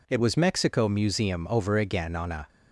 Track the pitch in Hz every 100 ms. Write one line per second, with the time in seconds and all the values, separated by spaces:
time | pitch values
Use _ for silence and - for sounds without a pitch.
0 | _ 127 117 147 175 - 170 - 110 101
1 | 104 95 104 90 82 117 98 104 101 95
2 | 82 85 85 80 76 _ _